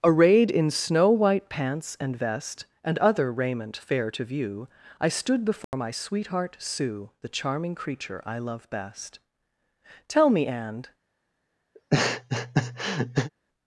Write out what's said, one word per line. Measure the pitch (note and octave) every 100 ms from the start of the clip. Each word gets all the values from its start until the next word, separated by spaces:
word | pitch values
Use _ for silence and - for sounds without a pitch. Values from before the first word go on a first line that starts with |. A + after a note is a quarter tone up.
Arrayed | F3 D#3+ E3+ G#3+ A3+
in | - D#3
snow | - - D#3+ F#3+
white | A3+ G3+ G3 -
pants | - C3 D3 - -
and | C#3
vest, | A#2+ A#2 A2 - - - _
And | D#3+ E3
other | G#3 G#3 C3
raiment | A#2 B2+ B2 A2 -
fair | - C3+ A2
to | -
view, | A#2 C#3+ G#2+ G2+ B2 _ - -
I | D#3+
stood | - - B3+
before | G#3+ G3+ - C3+
my | A2+
sweetheart | - - G3+ G#3 F#3 F3+ -
Sue | - - C3+ G#2 G2+ _
The | A#2+
charming | - C#3 C#3+ F3
creature | E3+ - C3+ - F#2+
I | - A#2
love | A#2+ A#2 _
best. | G#2+ G2 - - - _ _ _ _ _ _ _ - _
"Tell | D4+ D4+
me | G3 C3
and | A#2+ A2 A2+ B2+ _ _ _ _ _ _ _ _ _ _ - - - _ - - - - - - F3+ B2 C3 C3 _ _ _